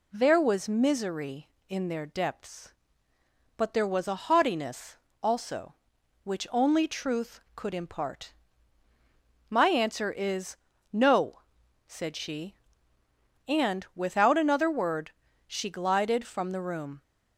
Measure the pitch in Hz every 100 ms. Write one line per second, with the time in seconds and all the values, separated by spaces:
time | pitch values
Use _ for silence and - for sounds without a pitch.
0 | _ 202 262 339 277 196 214 214 269 277
1 | 202 160 139 139 - _ _ 190 185 160
2 | 151 185 165 - - - - _ _ _
3 | _ _ _ _ _ - 220 226 208 185
4 | 180 190 - 330 285 165 135 - - -
5 | _ _ 156 240 - 117 92 _ _ _
6 | _ _ 196 190 - 233 269 311 311 -
7 | 277 233 226 - _ - 202 180 170 -
8 | 143 - - _ _ _ _ _ _ _
9 | _ _ _ _ _ 226 330 311 226 -
10 | 202 - 196 190 185 - _ _ _ 208
11 | 269 233 139 - _ _ _ _ _ -
12 | 165 151 - 151 180 _ _ _ _ _
13 | _ _ _ _ - 311 240 185 - -
14 | 180 202 214 311 294 285 320 285 175 156
15 | 156 _ _ _ _ - 208 180 185 190
16 | 208 233 233 - 185 185 180 165 147 143
17 | _ _ _